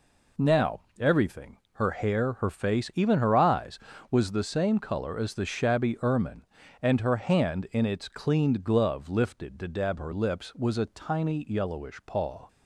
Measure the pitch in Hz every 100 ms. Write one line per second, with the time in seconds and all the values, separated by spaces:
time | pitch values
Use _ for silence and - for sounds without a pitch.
0 | _ _ _ - 143 156 87 55 _ -
1 | 123 170 101 - - - _ - 104 -
2 | 107 104 127 127 98 - 101 113 - -
3 | 208 196 113 113 170 117 117 - - -
4 | - 123 98 104 104 151 190 214 - 80
5 | 65 107 110 - 98 - 120 120 123 110
6 | 123 127 151 - _ _ - - 123 127
7 | 120 117 - 180 101 87 - 113 110 101
8 | - - - 156 147 113 92 113 104 69
9 | 73 98 120 - 73 69 92 82 98 82
10 | 80 90 107 90 - - 117 113 107 -
11 | - 160 160 151 147 104 95 80 71 -
12 | - 104 76 - - _